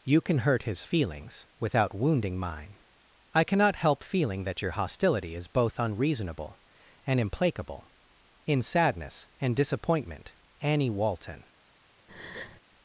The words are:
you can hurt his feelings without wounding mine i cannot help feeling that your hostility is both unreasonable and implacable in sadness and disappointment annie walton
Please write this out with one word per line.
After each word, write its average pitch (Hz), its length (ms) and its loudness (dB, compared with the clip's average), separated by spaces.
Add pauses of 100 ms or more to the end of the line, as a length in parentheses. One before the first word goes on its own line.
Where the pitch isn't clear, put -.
you 143 160 4
can 160 200 2
hurt 123 240 2
his 101 200 -2
feelings 104 600 -2 (140)
without 113 340 2
wounding 104 440 2
mine 87 400 -8 (560)
i 160 100 4
cannot 202 320 2
help 151 280 2
feeling 101 420 0
that 92 160 -4
your 95 100 -2
hostility 95 640 0
is 87 120 -8
both 117 320 2
unreasonable 107 800 -2 (460)
and 131 140 2
implacable 107 640 -2 (600)
in 143 160 2
sadness 113 680 0 (120)
and 123 160 0
disappointment 131 760 -2 (280)
annie 147 280 2
walton 98 540 -4 (1400)